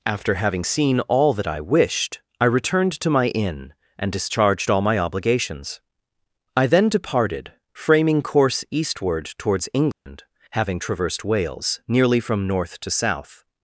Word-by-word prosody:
After 105 -1 -1
having 95 -2 -2
seen 135 - +2
all 140 +4 +3
that 105 -3 -5
I 75 -1 -4
wished 75 - +1 0.2
I 120 - +4
returned 185 +10 +2
to 160 +2 -2
my 130 -5 +3
inn 80 - -5 0.2
and 100 0 -3
discharged 100 0 +1
all 95 -1 +3
my 105 +2 +2
obligations. 95 - -2 0.7
I 130 +1 +4
then 180 +8 +5
departed, 145 - -1 0.2
framing 155 -1 +3
course 140 -3 +2
eastward 95 - -3
towards 95 -4 -1
England, 130 - -3 0.3
having 100 -5 -2
traversed - - -4
Wales - - -2
nearly 120 0 +4
from 105 -4 -3
north 95 -2 -3
to - - -9
south. - - -2
110 Hz, 145 wpm, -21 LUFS, 95-135 Hz, 0.7 s, then